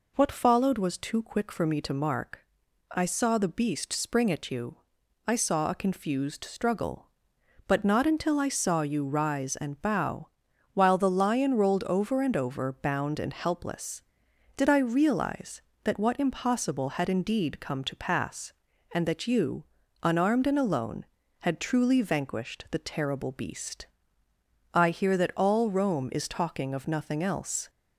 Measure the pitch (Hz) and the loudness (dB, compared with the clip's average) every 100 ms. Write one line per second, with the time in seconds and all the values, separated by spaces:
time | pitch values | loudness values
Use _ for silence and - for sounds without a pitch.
0 | _ - 277 - 254 240 269 220 185 - | _ 2 2 4 4 6 4 2 -2 -4
1 | - 226 226 208 - - 160 151 - 139 | -4 -4 0 -4 -4 -2 0 0 -2 -2
2 | 151 123 - - _ _ _ _ _ - | 0 -2 -4 -14 _ _ _ _ _ -2
3 | 180 - 233 226 190 - 233 147 - - | -2 2 2 2 0 0 -2 -2 -6 -6
4 | - 233 240 156 - 127 120 - _ _ | 0 2 2 0 -4 -8 -8 -12 _ _
5 | _ _ - 233 - 160 156 180 196 185 | _ _ -2 -2 0 0 0 0 -2 -2
6 | 165 135 139 - - - 233 214 78 65 | -4 -2 -2 -6 -14 -2 -2 0 -4 -6
7 | _ _ _ _ _ - - 196 202 214 | _ _ _ _ _ -20 0 2 4 4
8 | 311 311 320 294 277 - - 165 147 147 | 4 2 0 0 0 -2 0 0 0 -2
9 | 139 147 151 143 135 - 143 143 214 208 | -2 0 0 -2 -4 -6 -8 -4 -2 0
10 | 147 - 160 _ _ _ _ - 190 185 | -2 -6 -12 _ _ _ _ 4 4 6
11 | 190 185 196 240 277 240 196 196 - 185 | 4 4 2 2 2 4 4 2 0 -2
12 | 208 262 269 185 127 135 131 131 147 139 | 0 0 0 0 -2 -4 -6 -2 -2 -2
13 | 143 151 107 - 170 175 - - - - | -2 -2 -4 -4 -4 -4 -6 -10 -10 -12
14 | _ _ _ _ _ - 277 285 247 247 | _ _ _ _ _ 0 4 4 4 2
15 | 311 214 50 - - - _ _ - 202 | 4 2 -2 -4 -12 -18 _ _ -4 0
16 | 180 - 277 - 247 240 - 139 135 - | 0 0 -2 0 -2 0 -2 -4 -4 -2
17 | 180 185 175 220 151 - - 135 131 - | 0 0 0 0 0 -4 -6 -6 -6 -8
18 | - 165 - - - _ _ _ _ 175 | -2 -2 -2 -8 -16 _ _ _ _ -2
19 | 170 165 - 247 147 131 - _ _ _ | 0 -2 0 0 0 -4 -12 _ _ _
20 | 170 170 185 247 277 285 247 147 113 - | 0 2 2 2 2 2 2 0 -2 -8
21 | - _ _ _ 180 160 - 247 247 262 | -12 _ _ _ -2 -2 0 2 4 4
22 | 202 151 135 110 117 - - 160 - - | 2 -2 0 -6 -8 -14 -6 -6 -4 -4
23 | 143 139 131 135 117 - - - - _ | -2 -2 -6 -6 -8 -8 -12 -12 -18 _
24 | _ _ _ _ _ _ _ 175 170 165 | _ _ _ _ _ _ _ 2 2 2
25 | 190 190 180 - 190 214 233 190 196 151 | 0 2 0 2 2 4 2 2 0 0
26 | 131 147 - - 165 - 135 135 160 156 | -2 -4 -6 -4 -4 -2 -4 -4 -2 -4
27 | - 151 190 143 139 - - _ _ | -2 -2 -2 -2 -4 -8 -8 _ _